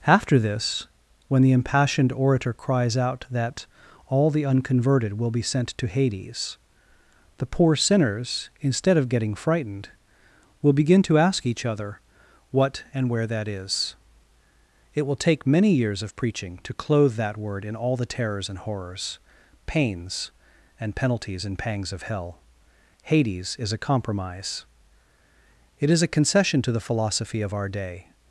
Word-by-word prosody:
After 180 -8 +6
this, 110 -1 -2 0.4
when 130 -1 +5
the 130 - +7
impassioned 140 +1 +3
orator 135 -2 +1
cries 125 -1 0
out 125 0 -1
that 120 -1 -4 0.4
all 140 +4 +3
the 150 -1 0
unconverted 130 -4 +2
will 120 0 -1
be 120 0 -2
sent 125 -1 -1
to 125 - -3
Hades, 125 -7 -3 0.8
the - - -4
poor 165 -3 +4
sinners, 130 - +2
instead 150 +7 +2
of 135 -5 +2
getting 110 -4 -1
frightened, 105 - -2 0.7
will 145 0 +6
begin 170 +7 +6
to 160 -4 +4
ask 175 +2 +3
each 120 +1 -3
other 105 -3 -6 0.5
what 135 +1 +1
and 130 -2 -1
where 115 -1 -1
that 110 -1 -4
is. 95 -2 -2 1.0
It 150 - 0
will 140 0 -2
take 155 -2 +1
many 180 +10 +6
years 110 - +1
of 105 - -10
preaching 100 -6 -5
to 130 - -9
clothe 145 -5 +3
that 110 -2 -3
word 100 -2 -7
in 105 +1 -8
all 120 +3 -1
the 125 -1 -3
terrors 105 -6 -4
and 95 - -10
horrors, 95 -1 -8 0.5
pains, 95 - -2 0.5
and 110 -3 -6
penalties 110 -6 -3
and 95 -2 -7
pangs 100 -5 -5
of 95 - -10
hell. 90 -5 -8 0.6
Hades 105 -13 +1
is 110 -4 -3
a 110 - -3
compromise. 100 -9 -3 1.1
It 145 - +1
is 170 0 +6
a 175 - +4
concession 155 0 +4
to 125 - -1
the 115 -2 -2
philosophy 110 -1 -2
of 105 -1 -5
our 100 -1 -4
day. 95 -3 -9
120 Hz, 155 wpm, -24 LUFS, 105-135 Hz, 1.1 s, the